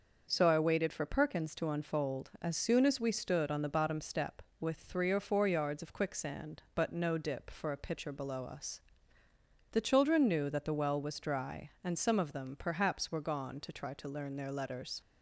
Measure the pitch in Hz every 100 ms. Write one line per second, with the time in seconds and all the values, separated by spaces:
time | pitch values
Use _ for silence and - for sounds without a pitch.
0 | _ _ - - 175 160 160 160 160 -
1 | 151 - 285 175 156 - 160 147 - 151
2 | 139 135 - - 170 160 - 240 277 269
3 | 233 208 - 180 147 147 147 156 156 156
4 | - - 147 - - _ 160 160 - 180
5 | 180 196 - 202 202 165 147 147 165 -
6 | 196 - 143 143 156 160 - - 165 170
7 | 170 165 151 135 - - 156 143 - 165
8 | - 143 139 131 127 139 - - _ -
9 | _ - _ _ _ _ _ 220 214 262
10 | 285 320 254 160 143 147 - 147 147 143
11 | 147 - - 135 135 151 156 _ 180 170
12 | - 220 151 139 131 139 180 165 196 -
13 | - 160 151 147 131 135 - - 127 143
14 | 143 143 143 139 135 139 131 127 120 -
15 | _ _